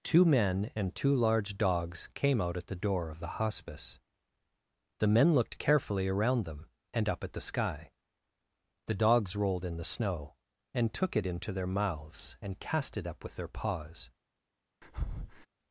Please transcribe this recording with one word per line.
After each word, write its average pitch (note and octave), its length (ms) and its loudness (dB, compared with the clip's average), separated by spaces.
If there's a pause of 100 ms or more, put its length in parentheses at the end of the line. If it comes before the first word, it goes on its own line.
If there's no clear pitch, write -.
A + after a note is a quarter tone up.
Two F3 220 6
men G#2 500 4
and G2 200 0
two C#3 200 2
large A2 420 0
dogs F2 520 0
came C#3 320 0
out F2 160 -2
at F2+ 100 -6
the G2 80 -4
door F2+ 340 -2
of D#2+ 100 -10
the E2+ 180 -6
Hospice. - 640 -4 (960)
The G#2+ 100 2
men A#2+ 260 6
looked B2+ 260 0
carefully G#2 480 0
around G#2 380 0
them, D2+ 240 -10 (240)
and A2 140 0
up F2+ 160 -4
at F#2+ 100 -8
the - 80 -6
sky. F2+ 500 -2 (960)
The A2 80 0
dogs G#2+ 400 4
rolled F#2+ 280 0
in F2 140 -4
the E2 80 -4
snow, F2 500 -2 (380)
and A#2 200 2
took - 220 -2
it F#2+ 120 0
into F2+ 240 -4
their F#2 160 -2
mouths, F#2 760 -2
and G2 180 -6
cast - 380 -2
it F2 100 -4
up - 160 -8
with - 120 -10
their E2+ 120 -6
paws. E2 640 -6 (1600)